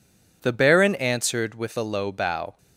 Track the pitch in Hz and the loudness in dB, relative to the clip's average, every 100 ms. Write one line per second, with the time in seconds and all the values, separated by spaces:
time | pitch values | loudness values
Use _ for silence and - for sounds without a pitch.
0 | _ _ _ _ 127 117 135 170 202 196 | _ _ _ _ -4 2 4 6 4 0
1 | 127 120 - 120 110 113 113 - 110 104 | -2 -2 -2 -2 -4 -6 -8 -6 -4 -2
2 | 101 98 92 82 87 _ _ | -4 -2 -4 -4 -8 _ _